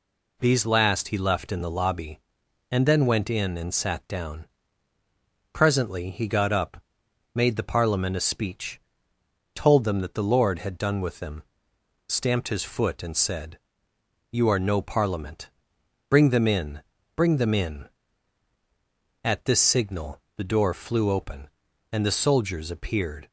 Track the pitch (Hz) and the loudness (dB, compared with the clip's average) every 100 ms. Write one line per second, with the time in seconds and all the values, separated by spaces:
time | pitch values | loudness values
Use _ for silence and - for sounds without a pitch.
0 | _ _ _ _ 123 123 113 113 107 95 | _ _ _ _ 2 2 2 2 2 0
1 | - 101 95 90 - 92 85 85 92 87 | -2 -2 0 0 -2 -6 -4 -2 -2 -2
2 | 78 76 _ _ _ _ _ 127 131 151 | -8 -14 _ _ _ _ _ 0 4 4
3 | 127 110 104 113 95 87 85 - 101 85 | 4 2 0 -2 -2 -4 -4 -4 -4 -6
4 | _ 92 80 78 80 _ _ _ _ _ | _ -6 -6 -10 -14 _ _ _ _ _
5 | _ _ _ _ _ - 156 131 110 92 | _ _ _ _ _ 2 4 4 -2 -4
6 | 90 92 110 104 101 101 87 - _ _ | -6 -6 -2 0 2 0 -2 -8 _ _
7 | _ _ _ 120 123 110 - 120 113 101 | _ _ _ 0 0 0 -2 0 2 0
8 | 92 92 - - 98 - - - _ _ | -2 -2 -4 -4 -6 -6 -14 -14 _ _
9 | _ _ _ _ _ - 147 147 110 101 | _ _ _ _ _ 2 6 6 4 0
10 | 90 - 101 123 107 85 98 87 104 101 | -2 -2 0 2 2 0 -6 -4 -2 -2
11 | 90 - 82 76 - _ _ _ _ _ | -4 -6 -10 -10 -14 _ _ _ _ _
12 | - - 127 120 - 101 - - 107 - | -8 -4 0 -2 -2 -6 -6 -2 -2 -2
13 | 85 78 - 85 80 80 _ _ _ _ | -6 -4 -2 -4 -8 -16 _ _ _ _
14 | _ _ _ 120 113 98 95 104 - 113 | _ _ _ 0 2 2 2 0 0 0
15 | 104 87 73 78 - _ _ _ _ _ | 0 -2 -8 -14 -20 _ _ _ _ _
16 | _ 143 147 120 110 101 73 71 _ _ | _ 4 6 4 2 2 -2 -10 _ _
17 | _ - 170 151 113 107 85 73 - _ | _ 0 2 4 2 2 0 -6 -14 _
18 | _ _ _ _ _ _ _ _ _ _ | _ _ _ _ _ _ _ _ _ _
19 | _ _ 117 104 - 117 - 131 101 92 | _ _ -4 -2 0 2 2 2 -2 -6
20 | 80 - _ - 95 110 98 85 - 117 | -8 -12 _ -10 0 2 2 0 -4 0
21 | 104 98 - 71 73 _ _ _ _ 110 | 0 -2 -4 -12 -16 _ _ _ _ -2
22 | 104 - 147 135 98 82 80 85 - 110 | 0 0 2 2 0 -8 -8 -8 -4 -2
23 | 85 76 - | -4 -8 -16